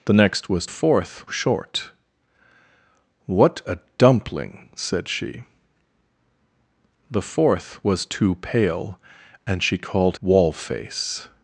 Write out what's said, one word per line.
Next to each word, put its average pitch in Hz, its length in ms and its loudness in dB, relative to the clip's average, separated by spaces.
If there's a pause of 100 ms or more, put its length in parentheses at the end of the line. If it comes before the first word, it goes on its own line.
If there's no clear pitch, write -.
The 110 80 4
next 104 360 4
was 87 200 0
fourth - 640 0
short: - 600 -4 (1300)
'What 104 400 0
a 90 140 -6 (180)
dumpling!' 107 800 0
said - 340 -6
she. - 360 -8 (1600)
The 104 140 -2
fourth - 600 0
was 95 220 0
too 92 300 0
pale, 90 640 -2 (480)
and 92 160 -2
she - 160 -2
called 92 420 0
'Wallface. - 1080 0 (140)